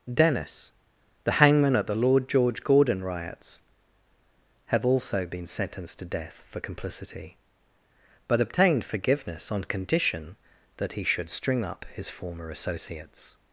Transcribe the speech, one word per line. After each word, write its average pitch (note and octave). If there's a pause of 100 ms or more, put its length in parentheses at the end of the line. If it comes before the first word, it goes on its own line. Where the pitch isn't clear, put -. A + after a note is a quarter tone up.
(100)
Dennis, B2+ (520)
the -
hangman C#3+
at G#2
the G#2
Lord B2+
George B2
Gordon C3+
riots, F2 (1040)
have A2+
also B2
been F2
sentenced -
to F#2+
death E2+
for -
complicity, F2 (920)
but A#2+
obtained D3
forgiveness G2+
on G2+
condition F#2+ (400)
that G2+
he G2+
should E2+
string B2+
up E2+
his -
former E2
associates. D#2+ (180)